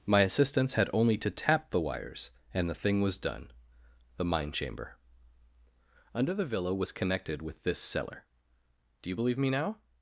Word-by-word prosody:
My 100 -1 +6
assistants 130 +6 +4
had - - +3
only 110 -1 +4
to 105 - -2
tap 155 +5 +2
the 90 - +2
wires 70 -6 -4 0.2
and 90 -2 0
the - - -3
thing 100 +3 0
was 100 -1 +2
done: 65 - -6 0.7
the - - -2
mine 80 -4 -1
chamber - - -6 1.2
Under 130 +10 0
the 200 -2 -1
villa 95 -8 -2
was 95 -1 -1
connected 95 -5 -3
with 80 0 -11
this - - +1
cellar. - - +1 0.8
Do 90 - -8
you 95 - -3
believe 120 +4 0
me 135 0 +1
now?" 155 +11 -1
100 Hz, 175 wpm, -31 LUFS, 90-130 Hz, 1.2 s, My